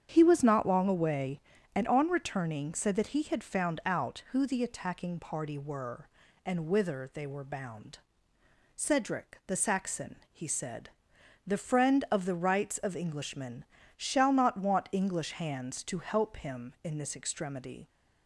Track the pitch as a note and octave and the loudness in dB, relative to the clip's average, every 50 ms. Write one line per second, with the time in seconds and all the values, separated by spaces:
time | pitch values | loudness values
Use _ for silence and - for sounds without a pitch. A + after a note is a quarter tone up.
0 | _ - - E4 E4+ E4+ F4 - - A3+ G#3+ A3 - - F#3 F#3 F#3 G3+ F#3+ F3 | _ 4 8 8 10 10 10 8 8 6 6 6 4 4 2 4 4 2 2 2
1 | E3 D#3+ D3 C#3 C3+ C3 C#3 - _ _ - - _ _ _ F#3+ A#3+ - A#3+ B3+ | 2 0 0 0 -2 -4 -6 -10 _ _ -20 -20 _ _ _ -2 0 4 4 4
2 | D4+ E4+ F4+ E4 - - - G3 E3+ D#3+ D#3 C#3+ C#3+ D3+ E3+ - - G#3+ F#3+ G#3+ | 4 4 2 0 -2 -2 -4 -2 -2 -2 -2 -4 -4 -4 -6 -2 -2 0 0 0
3 | G#3 - - D4 D4+ - E4 A#3+ - - - F#3+ F3+ F3 D#3+ - - F#3 F#3+ D#3+ | -2 0 -2 -4 0 0 -4 -4 -4 -4 -2 -2 0 0 -4 -4 -2 -2 0 0
4 | C3 A#2 - - - - - C4 C#4 B3 C4+ A#3+ A#3+ A#3+ - - - F#3 F3 - | -2 -4 -6 -12 -14 -4 -2 -2 0 0 0 -2 -2 -4 -6 -6 -6 -6 -6 -4
5 | - F3 F3 D#3+ - - - D#3 D#3 D3+ D3 C#3+ C#3 D3+ D3 C#3 C3 A#2+ A#2 - | -6 -8 -8 -8 -8 -8 -6 -6 -6 -6 -8 -8 -8 -8 -8 -6 -6 -8 -10 -12
6 | D3 _ _ _ - _ _ _ _ F#3 F#3 E3+ D#3+ D#3 F#3+ G#3+ G3+ F3 C#3+ C3 | -16 _ _ _ -20 _ _ _ _ -4 -4 -4 -2 0 2 2 2 0 -4 -6
7 | C3 C3 _ D#3 D3 C#3 C#3 C#3+ C3+ C3+ C#3+ C3+ C3+ B2 A2 G#2+ - - - - | -10 -10 _ -10 -8 -8 -8 -10 -10 -10 -10 -10 -8 -10 -12 -14 -16 -18 -20 -20
8 | _ _ _ _ _ _ _ _ _ _ _ _ _ _ _ - - - D4+ C#4 | _ _ _ _ _ _ _ _ _ _ _ _ _ _ _ -8 0 2 2 2
9 | G3+ - E3 A2+ - _ - - _ - F#3+ - - A#3 G3 F#3+ - - - - | 2 -2 -6 -6 -6 _ -20 -20 _ -6 -2 -2 0 0 0 0 -2 -6 -8 -8
10 | C#3 - - - - _ _ - E3+ C#3+ - - - B2 A2+ A2+ A#2+ - _ _ | -10 -12 -14 -18 -20 _ _ -12 -8 -6 -6 -6 -6 -8 -10 -12 -14 -16 _ _
11 | _ _ _ _ - - - _ _ F3+ G3+ F#3+ - - B3+ B3 B3+ C4+ C4+ C#4 | _ _ _ _ -20 -20 -20 _ _ -4 -4 -4 0 2 4 6 6 6 4 4
12 | - - G#3+ G3+ F3+ F#3+ F3+ E3+ F3 F#3 F#3 G3+ G#3+ - - - - G#3 F3 D3 | 2 2 0 0 0 0 -2 0 2 2 2 2 0 -2 -6 -4 -4 -4 -4 -2
13 | F3 E3+ D3 D3 C#3 - - C#3+ C3 B2 A#2+ B2+ - _ _ - - - _ _ | -4 -4 -4 -6 -8 -8 -8 -10 -10 -10 -10 -14 -16 _ _ -20 -20 -20 _ _
14 | - - - C4+ C4 C#4 C#4 C4 B3 - - F#3+ F#3 G3 G3 F#3 - - - F#3+ | -8 0 4 4 6 6 6 6 4 4 2 0 0 2 2 2 0 0 -2 0
15 | F#3+ G3 F3+ E3+ D3+ - - - F3 D#3 C#3 C3 B2+ B2+ C3 - - - G3 E3+ | 0 0 0 -2 -4 -4 -6 -6 -6 -6 -4 -6 -8 -8 -10 -10 -8 -6 -6 -6
16 | - - - G#3+ G#3+ G#3+ - - - D3 B2+ B2 A#2+ B2 - _ - E3+ D#3 D3+ | -6 -2 0 0 0 0 -4 -12 -10 -10 -10 -10 -12 -14 -16 _ -10 -8 -6 -6
17 | C#3+ - - C3+ - - - - E3 C#3+ C#3 - C3+ C3 B2 A#2+ - _ _ _ | -6 -8 -10 -8 -8 -8 -8 -6 -8 -8 -8 -10 -10 -12 -14 -14 -18 _ _ _
18 | _ _ _ _ _ | _ _ _ _ _